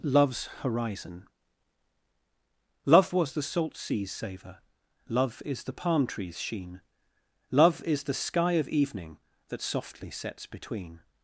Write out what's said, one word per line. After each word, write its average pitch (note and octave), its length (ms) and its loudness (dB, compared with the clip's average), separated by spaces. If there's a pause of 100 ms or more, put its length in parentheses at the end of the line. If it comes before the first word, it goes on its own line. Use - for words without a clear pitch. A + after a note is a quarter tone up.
"Love's C#3 440 4 (140)
Horizon" A2+ 640 -4 (1600)
Love F3 280 8
was E3+ 200 0
the C#3+ 100 -2
salt - 340 -4
sea's G#2 340 -4
savour, F#2+ 480 -10 (480)
Love B2 380 0
is C#3+ 180 -4
the C3 100 -6
palm D#3+ 340 2
tree's F2+ 320 -6
sheen, F#2 420 -8 (720)
Love D#3+ 320 6
is D3+ 200 0
the C#3+ 100 -4
sky F3 400 0
of D#3+ 160 2
evening. F#2+ 480 -2 (320)
That A#2 120 -6
softly - 500 -6
sets - 340 -10
between. F2+ 540 -10 (240)